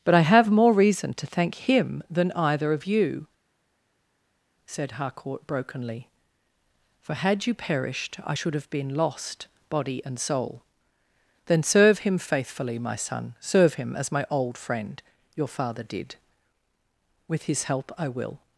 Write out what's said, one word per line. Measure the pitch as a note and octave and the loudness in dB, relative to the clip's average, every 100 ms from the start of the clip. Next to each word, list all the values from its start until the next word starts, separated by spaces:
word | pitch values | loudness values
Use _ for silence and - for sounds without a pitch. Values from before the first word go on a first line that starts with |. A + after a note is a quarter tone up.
"But | - | 6
I | E3+ | 6
have | D#3 A3+ A3 | 8 6 8
more | G#3+ A#3 | 6 6
reason | G3+ G#3 F#3 C#3 | 6 4 4 -4
to | - - | -6 -6
thank | - E3+ | -2 -2
Him | - - C4 D3 C#3+ - | -2 2 2 2 -6 -4
than | E3+ F3 | -2 0
either | F3 D#3 D3 D3+ | 2 0 2 0
of | D3+ | -2
you," | F#3 G#3+ E3 - D#3 _ _ _ _ _ _ _ _ _ _ _ _ _ - | 0 0 0 -2 -10 _ _ _ _ _ _ _ _ _ _ _ _ _ -14
said | - C#3 | -8 -6
Harcourt, | A2+ C3+ - C3+ C3+ - | -6 -8 -6 -10 -10 -6
brokenly, | C#3 B2 C3+ A#2+ A2+ - _ _ _ _ _ _ _ _ _ | -6 -6 -8 -8 -10 -14 _ _ _ _ _ _ _ _ _
"for | - | -10
had | D3+ F3 G3+ B3 | -2 0 0 -2
you | |
perished | A3+ - C#3+ C3+ C3 - - - | -6 -2 -2 -2 -6 -10 -10 -6
I | |
should | D3 E3+ | -4 -2
have | D3 - | -4 -4
been | D3 C3+ | -6 -4
lost, | C#3 D#3+ - - - - _ _ | 0 -2 -2 -12 -14 -18 _ _
body | D#3 C#3 B2+ | -4 -4 -6
and | C#3 B2 | -8 -8
soul." | - C#3 A2+ B2 _ _ _ _ _ _ _ _ | -2 -2 -2 -10 _ _ _ _ _ _ _ _
"Then | - E3 | 0 2
serve | D3 G3+ G#3 G3+ | 4 6 8 6
Him | G3+ F#3 | 2 -2
faithfully, | - C#3+ B2+ - B2+ A#2 | 0 -2 -2 -6 -6 -4
my | A#2 | -6
son, | A2 - A#2+ A#2+ A#2 | -6 -6 -8 -8 -12
serve | - G3 E3+ | 0 6 6
Him | - B2+ | 4 -6
as | - C#3 | -6 -4
my | D3+ - | -4 -2
old | D3 B2 A#2+ | -2 -2 -6
friend | - A#2+ G#2 C#3 _ _ _ | -6 -6 -6 -12 _ _ _
your | - C#3+ | -6 -6
father | - B2 A2 | -4 -6 -6
did." | A2 G2 - - _ _ _ _ _ _ _ _ _ _ - | -8 -8 -8 -16 _ _ _ _ _ _ _ _ _ _ -6
"With | D#3+ | -6
His | - C#3+ | -2 -4
help | - C3+ - - | -2 -4 -4 -6
I | D3+ | -6
will." | B2 A2+ - _ | -4 -8 -10 _